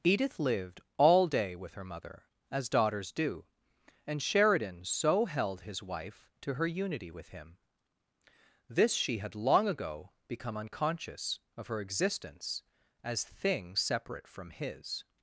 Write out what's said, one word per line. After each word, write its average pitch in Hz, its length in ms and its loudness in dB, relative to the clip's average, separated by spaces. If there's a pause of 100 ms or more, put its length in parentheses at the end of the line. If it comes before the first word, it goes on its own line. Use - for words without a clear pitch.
Edith 202 360 2
lived 107 420 0 (160)
all 175 300 8
day 107 280 0
with 87 200 -12
her 101 80 -8
mother, 85 420 -10 (240)
as 135 200 -4
daughters 107 420 2
do; 127 340 -2 (600)
and 151 160 -4
Sheridan 123 640 4
so 180 400 2
held 117 380 -2
his 104 200 -8
wife 90 480 -8 (100)
to 139 140 -4
her 156 120 0
unity 170 440 -4
with 85 180 -12
him 85 280 -14 (1120)
this 180 240 4
she 117 260 -2
had 101 160 -6
long 143 320 4
ago 90 440 -4 (160)
become 113 300 -6
unconscious 127 840 -4 (180)
of 113 120 -10
her 110 120 -2
existence 98 840 -4 (400)
as 120 220 -4
thing 98 500 -4
separate - 520 -4
from 87 240 -12
his. - 520 -8 (200)